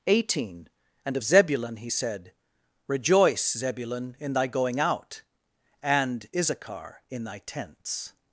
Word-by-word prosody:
Eighteen 155 - +1 0.4
And 135 -1 -3
of 135 - -2
Zebulun 135 - +5
he 120 +2 -11
said: 100 -6 -3 0.5
Rejoice, 160 +9 +4
Zebulun, 125 0 -5
in 145 -2 -5
thy 130 -1 +2
going 130 0 -1
out, 150 - -1 0.6
And, 135 -5 +1
Issachar, 170 -5 -3
in 125 -3 -7
thy 110 - -10
tents. - - -7
130 Hz, 125 wpm, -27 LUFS, 120-145 Hz, 0.6 s, Zebulun